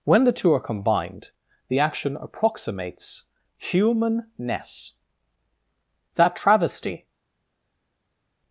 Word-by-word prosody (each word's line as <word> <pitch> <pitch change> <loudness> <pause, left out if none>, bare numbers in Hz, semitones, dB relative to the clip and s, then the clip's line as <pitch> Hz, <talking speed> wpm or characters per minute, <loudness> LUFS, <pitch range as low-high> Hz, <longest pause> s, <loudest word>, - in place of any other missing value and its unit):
When 225 - +6
the 250 - +6
two 195 -8 +2
are 140 - +2
combined 105 -5 -3 0.4
the 130 - +1
action 145 -1 0
approximates 100 - -3 0.3
humanness!" 225 - -1 1.2
That - - +5
travesty - - +2
175 Hz, 80 wpm, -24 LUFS, -, 1.2 s, When